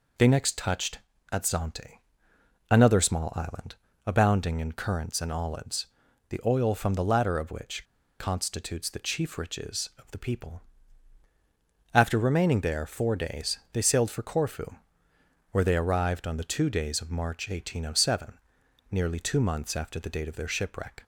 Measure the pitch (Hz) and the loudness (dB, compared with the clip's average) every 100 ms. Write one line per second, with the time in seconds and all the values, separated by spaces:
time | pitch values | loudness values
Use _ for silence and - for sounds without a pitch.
0 | _ - 120 135 - - - 92 - - | _ 4 6 6 2 -4 -4 -2 -4 -10
1 | _ _ _ 98 - 87 80 - - - | _ _ _ -4 -2 -2 -4 -8 -16 -20
2 | _ _ _ _ _ _ _ 113 117 104 | _ _ _ _ _ _ _ 8 10 8
3 | - 82 80 - 82 - - - _ _ | 4 0 -2 -4 -6 -8 -14 -18 _ _
4 | - 98 104 101 87 82 80 - - 87 | 0 4 6 4 2 -2 -4 -4 -2 -2
5 | 80 - 85 80 82 78 - - - _ | -4 -6 -4 -2 -4 -6 -8 -8 -10 _
6 | _ _ _ - 113 127 113 104 101 92 | _ _ _ -2 0 2 2 0 0 0
7 | 92 113 107 82 80 - - - - _ | 2 2 2 -2 -4 -10 -10 -12 -14 _
8 | _ _ - 90 - - - 85 - - | _ _ -4 -2 -4 -8 -8 -8 -8 -8
9 | - - 160 - 82 - - - - - | -6 -4 -4 -6 -8 -8 -8 -8 -8 -12
10 | - - - 120 80 85 - _ - - | -16 -10 -6 -6 -8 -14 -18 _ -20 -20
11 | - - _ _ _ _ _ _ _ 120 | -20 -20 _ _ _ _ _ _ _ 4
12 | 117 117 120 156 180 117 87 78 76 - | 6 4 2 4 4 4 2 -2 -4 -2
13 | 117 101 82 73 - - _ 117 - 131 | -2 0 -4 -4 -6 -8 _ -2 2 2
14 | 117 - - 160 147 - - - _ _ | 2 -2 -4 -2 -2 -6 -10 -12 _ _
15 | _ _ _ _ _ 98 92 85 85 90 | _ _ _ _ _ 2 4 4 2 2
16 | 87 90 87 80 82 - 156 98 76 73 | 2 0 -4 -6 -4 -2 0 0 -2 -6
17 | 82 85 82 80 - 90 - 87 78 78 | -4 -4 -4 -6 -8 -8 -6 -6 -2 0
18 | - 117 - - _ _ _ _ _ 98 | 0 0 -4 -20 _ _ _ _ _ -2
19 | 87 85 - 143 107 78 78 80 78 - | 0 -2 0 2 2 0 -4 -6 -6 -8
20 | - 80 78 78 78 - 98 - - - | -6 -6 -6 -6 -6 -4 -4 -6 -12 -14